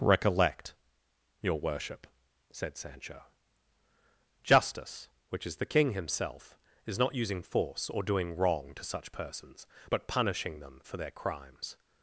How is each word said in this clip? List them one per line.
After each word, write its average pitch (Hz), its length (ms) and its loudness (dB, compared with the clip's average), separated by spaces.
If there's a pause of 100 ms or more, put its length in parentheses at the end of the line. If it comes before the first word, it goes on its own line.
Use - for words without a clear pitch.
Recollect, 95 680 4 (680)
your 87 180 0
worship," 73 480 -4 (460)
said - 240 -6
Sancho," 69 480 -14 (1200)
Justice, - 640 4 (220)
which - 160 -4
is 85 100 -6
the - 80 -2
king 147 280 4
himself, 85 680 -6 (260)
is 101 140 -6
not 127 160 2
using 101 280 -2
force 82 460 -2
or 104 140 -2
doing 92 340 0
wrong 78 380 0
to - 100 -12
such - 260 -8
persons, - 560 -10 (240)
but - 180 -2
punishing 95 520 -2
them 69 240 -16
for - 140 -10
their 78 140 -6
crimes." - 680 -8 (240)